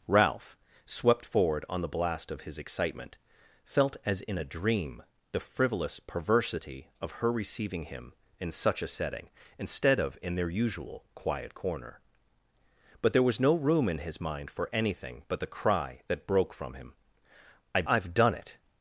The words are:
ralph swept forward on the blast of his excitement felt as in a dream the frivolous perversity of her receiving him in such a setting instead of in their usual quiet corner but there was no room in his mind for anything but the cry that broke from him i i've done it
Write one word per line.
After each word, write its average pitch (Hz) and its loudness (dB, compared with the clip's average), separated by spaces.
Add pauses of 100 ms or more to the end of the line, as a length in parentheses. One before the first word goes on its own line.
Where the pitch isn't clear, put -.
ralph 98 4 (260)
swept - 4
forward 80 2
on 90 -2
the 82 -4
blast 85 -2
of 71 -8
his 76 -10
excitement 78 -6 (440)
felt - 2
as 98 0
in 101 -6
a 82 -2
dream 82 -2 (280)
the 92 -2
frivolous 110 -2
perversity 85 -2 (100)
of - -10
her 120 2
receiving 101 -4
him 62 -12 (240)
in 87 -4
such - 0
a 82 -4
setting 64 -6 (300)
instead 127 2
of 71 -2
in 90 -2
their 87 0
usual 90 -4
quiet - -6
corner - -8 (1000)
but 110 6
there 127 6
was 120 4
no 135 6
room 151 4
in 82 0
his 80 -6
mind 73 -4
for - -4
anything 95 -4
but 85 -2
the - -4
cry 76 0
that 85 -2
broke 95 2
from 65 -8
him 62 -14 (800)
i 95 4
i've 101 0
done 113 6
it - -14 (220)